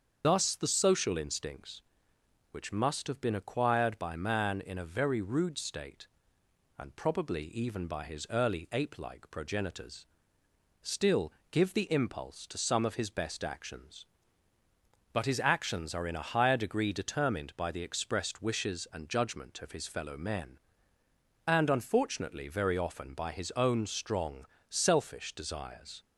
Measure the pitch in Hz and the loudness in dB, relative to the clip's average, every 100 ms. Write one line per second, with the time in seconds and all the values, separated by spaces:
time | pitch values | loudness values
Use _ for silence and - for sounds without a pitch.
0 | _ _ 147 190 - - 139 - 190 190 | _ _ 4 4 4 0 0 4 6 6
1 | - 85 76 - 76 69 - - _ _ | 4 0 0 -4 -6 -8 -14 -18 _ _
2 | _ _ _ _ _ 80 - 101 131 156 | _ _ _ _ _ -10 -4 0 0 0
3 | - 135 120 104 - - 123 117 117 110 | -6 -2 0 0 -2 2 4 6 4 0
4 | 85 85 98 110 104 98 - 92 85 95 | -4 -2 0 2 2 0 -4 -6 -4 -2
5 | 143 123 95 135 180 139 - - 71 - | 0 0 0 0 0 -4 -8 -8 -10 -14
6 | - _ _ _ _ _ _ - 69 - | -20 _ _ _ _ _ _ -14 -12 0
7 | 160 165 147 80 80 113 120 104 85 78 | 0 0 0 -2 -2 -4 -2 -2 -4 -4
8 | 76 76 - 113 123 87 82 120 147 - | -6 -8 -2 2 2 0 -4 -4 -4 -6
9 | 64 64 - - 73 104 95 - 60 - | -10 -12 -12 -10 -4 -2 -2 -6 -14 -16
10 | - _ _ _ _ _ _ _ - - | -18 _ _ _ _ _ _ _ -8 2
11 | 196 147 78 _ _ 156 185 220 190 151 | 4 4 2 _ _ 2 4 2 2 2
12 | 113 - 65 - - - - 117 113 - | 2 -2 -10 -12 -12 -4 2 4 2 0
13 | 107 - 82 - 80 71 - 62 69 - | -2 -2 -4 -4 -6 -6 -10 -12 -16 -20
14 | - _ _ _ _ _ _ _ _ _ | -20 _ _ _ _ _ _ _ _ _
15 | _ 117 110 120 127 170 - 90 80 87 | _ 0 2 4 4 4 0 -4 -2 -2
16 | 85 82 76 117 127 131 107 107 107 98 | -2 -4 0 4 6 6 2 2 2 0
17 | - - 143 92 71 - 85 85 87 - | -2 0 0 0 -4 -4 -2 -2 -4 -6
18 | - 107 - - 110 110 107 87 - 82 | 0 0 -2 -4 -2 -2 -2 -4 -8 -10
19 | 78 120 120 - 64 - - 80 - 90 | -2 0 0 -4 -12 -12 -12 -10 -6 -6
20 | 76 71 92 104 67 64 _ _ _ _ | -6 -6 -2 -2 -4 -16 _ _ _ _
21 | _ _ _ _ - 165 151 131 - 226 | _ _ _ _ 2 4 6 4 4 4
22 | 269 - 90 80 71 98 98 90 85 - | 4 -4 -6 -6 -4 2 2 4 0 -4
23 | 69 - 82 87 87 123 127 120 107 - | -10 -6 -4 -4 -4 2 2 2 0 -4
24 | - 101 80 67 - _ _ - - 160 | -2 -2 -2 -6 -16 _ _ 0 4 4
25 | - - - - 78 78 65 62 - - | 2 -10 -10 -8 -6 -6 -8 -12 -16 -18
26 | _ | _